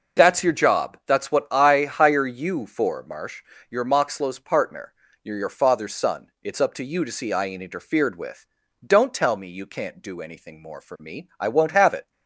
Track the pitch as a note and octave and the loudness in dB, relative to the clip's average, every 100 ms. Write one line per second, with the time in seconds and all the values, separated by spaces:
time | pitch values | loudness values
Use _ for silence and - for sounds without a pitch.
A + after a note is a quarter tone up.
0 | _ - F3 F3+ F3+ D3 C#3+ F#2 C2+ - | _ 6 6 6 -2 2 2 2 -2 -10
1 | - C#3 - D3 - C3+ C#3+ C#3+ C#3+ - | 0 0 2 -2 0 4 6 4 0 4
2 | D3+ C#3+ C3 A#2+ E3 E3+ G#2 - G2+ C#2 | 4 4 -2 -6 -6 -6 -8 -2 -2 -2
3 | C2 D2+ G2+ - _ - _ A#2 B2 C#3+ | -10 -12 -10 -14 _ -20 _ -8 0 0
4 | C#3+ - C3+ C3 _ D#3+ - C#2+ - _ | 0 -4 -6 -6 _ 0 0 -8 -18 _
5 | _ _ A2 G#2 G2 - C3+ A#2+ G#2 - | _ _ -10 -6 -6 0 2 2 -2 -4
6 | A#2+ D2+ _ _ G2+ - C3+ - C3 F3 | -4 -4 _ _ -10 -2 -2 -2 -8 -6
7 | C3 - A#2 F#2 G2 F#2 F#2 F2+ - D#3 | -6 -6 -4 -4 -4 -8 -12 -14 -4 0
8 | C3+ E2+ C#2+ - _ _ _ _ - G3+ | 0 -4 -12 -12 _ _ _ _ 2 2
9 | C4 - C#3+ G2+ F#2 F2+ G2 - G2 - | 4 0 -2 -2 -8 -12 -12 -10 -10 -10
10 | G2 F2 D#2+ E2 - D#2 D#2 D2 _ F2 | -12 -12 -12 -14 -18 -18 -16 -16 _ -16
11 | D#2 G2+ - _ G#2 C3 D#3 F#3+ F#3+ E2+ | -14 -14 -16 _ -2 0 2 4 4 2
12 | _ _ | _ _